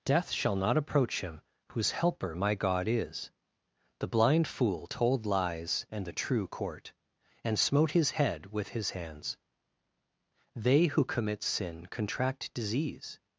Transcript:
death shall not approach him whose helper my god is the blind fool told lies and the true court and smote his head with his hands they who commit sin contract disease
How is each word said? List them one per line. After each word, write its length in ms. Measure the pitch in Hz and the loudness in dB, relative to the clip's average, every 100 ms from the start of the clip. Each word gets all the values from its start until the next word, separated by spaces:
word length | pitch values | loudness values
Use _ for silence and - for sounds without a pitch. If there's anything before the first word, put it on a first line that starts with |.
death 260 | - 151 - | 2 2 2
shall 240 | - 120 | -2 0
not 220 | 98 98 135 | 2 2 2
approach 440 | 147 147 123 - | 2 2 2 -2
him 200 | 87 80 _ _ _ | -6 -10 _ _ _
whose 200 | 120 104 | -2 -2
helper 440 | - - - 92 | 0 0 0 -6
my 220 | 85 101 | 0 0
god 340 | 104 98 92 95 | 2 2 2 0
is 420 | 120 85 - - _ _ _ _ _ _ _ | 0 -2 -8 -14 _ _ _ _ _ _ _
the 80 | 95 | 0
blind 400 | 113 117 160 160 | 4 6 6 2
fool 400 | - 117 85 | 2 2 2
told 400 | 80 - 120 131 | -6 0 2 2
lies 600 | 107 98 90 82 82 - - | 2 2 0 -2 -4 -6 -4
and 140 | 107 | -6
the 80 | 87 | -6
true 340 | 82 - 123 95 | -6 0 0 0
court 460 | - 98 78 - _ _ _ _ _ | -4 -6 -6 -16 _ _ _ _ _
and 160 | 117 107 | -2 0
smote 320 | - 143 156 | 2 4 4
his 220 | 175 147 | 2 0
head 400 | - 131 78 98 | 2 0 0 -6
with 180 | 107 101 | -4 -4
his 220 | 117 101 | -4 -6
hands 460 | 90 82 76 - - _ _ _ _ _ _ _ _ _ _ _ | -6 -8 -10 -12 -14 _ _ _ _ _ _ _ _ _ _ _
they 320 | 123 113 143 170 | -2 4 6 6
who 180 | - | 2
commit 360 | 127 - 107 104 | 2 0 -2 -2
sin 440 | - - 92 82 87 | -4 -4 -4 -6 -10
contract 680 | - 104 - 127 143 - | -4 -4 0 -2 -2 -8
disease 680 | - 107 117 151 73 - - _ | -6 -2 -2 -2 -6 -14 -18 _